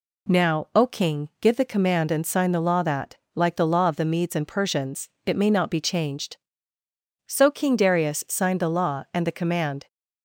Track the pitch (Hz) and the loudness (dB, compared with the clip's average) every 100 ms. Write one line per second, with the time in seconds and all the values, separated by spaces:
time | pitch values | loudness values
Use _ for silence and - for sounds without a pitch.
0 | _ _ - 180 175 156 - - 247 - | _ _ 0 2 2 0 0 2 2 0
1 | 175 147 147 _ 220 240 262 208 185 175 | -2 0 -6 _ 0 2 0 2 2 2
2 | 156 160 160 190 180 175 170 175 170 139 | 0 -2 0 0 0 0 0 0 0 -4
3 | - - _ - 170 - 165 170 180 151 | -6 -16 _ -2 -2 0 0 2 0 0
4 | 160 165 175 - 151 202 196 - 135 143 | -2 0 -2 -4 -4 -4 -2 -2 -4 -10
5 | - _ - 190 208 202 165 165 - 175 | -14 _ -4 0 2 2 0 -2 -2 -4
6 | 151 139 - - _ _ _ _ _ _ | -4 -6 -12 -14 _ _ _ _ _ _
7 | _ _ _ - 277 285 285 240 190 180 | _ _ _ 2 2 2 0 2 4 2
8 | 151 147 - - 185 185 170 170 175 139 | 0 -4 -6 -2 0 0 0 0 0 -4
9 | - 180 170 - 170 175 151 139 - _ | -6 -4 -4 -2 -2 0 -2 -6 -12 _
10 | _ _ | _ _